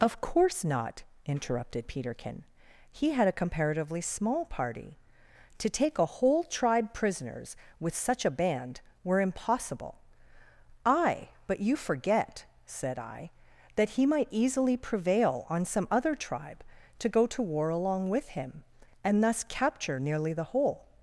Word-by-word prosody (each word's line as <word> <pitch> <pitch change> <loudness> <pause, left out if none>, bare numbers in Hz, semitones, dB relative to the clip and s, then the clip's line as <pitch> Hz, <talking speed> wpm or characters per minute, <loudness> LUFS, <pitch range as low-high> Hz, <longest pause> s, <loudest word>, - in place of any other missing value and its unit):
"Of 225 0 +3
course 355 - +3
not," 135 -9 -2 0.2
interrupted 120 -4 -4
Peterkin; 125 -3 -8 0.5
"he 300 +2 +1
had 240 -9 +4
a 185 - +1
comparatively 160 -1 -1
small 235 - -1
party. - - -6 0.6
To 220 - +1
take 285 +4 +1
a 165 -2 +2
whole 280 +6 +5
tribe 235 -8 +2
prisoners 180 - -4 0.2
with 165 0 -3
such 250 0 0
a - - +3
band 130 -6 -2 0.2
were 185 +2 +3
impossible." 225 +6 -2 0.9
"Ay, 315 +7 +3 0.2
but 195 0 -2
you 225 +7 +2
forget," 160 - 0 0.2
said 130 - -5
I, 115 +7 -10 0.5
"that 215 0 +3
he 260 +4 +4
might 285 -5 +3
easily 255 +3 +3
prevail 220 -2 +1
on 170 +2 0
some 195 0 -1
other 255 +9 +3
tribe - - -8 0.4
to 235 - 0
go 225 +2 +5
to 250 - -3
war 155 -5 -1
along 190 +3 0
with 260 +8 -1
him, 135 +3 -9 0.4
and 205 +2 +4
thus 225 0 +3
capture 255 - -1
nearly 155 +3 -1
the 165 +7 -6
whole. 275 +1 +1
195 Hz, 145 wpm, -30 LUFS, 155-245 Hz, 0.9 s, whole